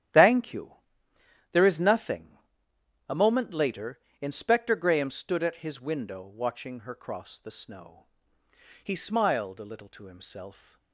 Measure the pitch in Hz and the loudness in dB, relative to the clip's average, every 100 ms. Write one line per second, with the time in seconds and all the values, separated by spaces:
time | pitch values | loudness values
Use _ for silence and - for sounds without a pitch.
0 | _ 151 190 247 - 101 - - _ _ | _ 8 8 6 -2 -12 -12 -20 _ _
1 | _ _ _ _ _ 170 190 156 185 220 | _ _ _ _ _ 4 6 6 2 2
2 | - 90 - _ _ _ _ _ _ _ | 0 -6 -6 _ _ _ _ _ _ _
3 | - 143 208 240 214 160 143 104 113 131 | -8 2 2 2 -2 0 0 0 -10 -12
4 | _ _ 143 - - 233 233 202 175 156 | _ _ -2 -2 2 0 2 0 2 2
5 | 135 - - 175 165 165 156 135 131 156 | 0 -4 -2 -2 -2 -4 -8 -8 -6 -6
6 | 101 95 98 104 120 - 131 123 107 120 | -6 -10 -14 -6 -6 -4 -14 -14 -14 -14
7 | - 107 - - 110 - - 98 85 85 | -10 -10 -10 -12 -8 -8 -8 -12 -18 -20
8 | _ _ _ _ _ _ - - - 190 | _ _ _ _ _ _ -20 -14 -4 0
9 | - 226 208 127 101 95 104 110 101 - | 2 2 2 2 -2 -10 -12 -14 -14 -18
10 | 98 92 - 101 95 - - _ _ | -16 -8 -6 -6 -12 -16 -20 _ _